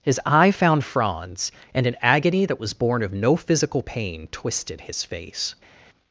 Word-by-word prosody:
His 135 -3 +1
eye 155 +6 +7
found 165 -7 +3
Franz, 90 -5 -3 0.2
and 130 -1 +1
an 120 0 0
agony 175 +10 +4
that - - -3
was 110 -2 -5
born 120 -1 0
of 100 -2 -5
no 115 +10 +3
physical 155 -5 0
pain 90 -10 -8
twisted - - -5
his - - -5
face. - - -6
125 Hz, 165 wpm, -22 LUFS, 105-155 Hz, 0.2 s, eye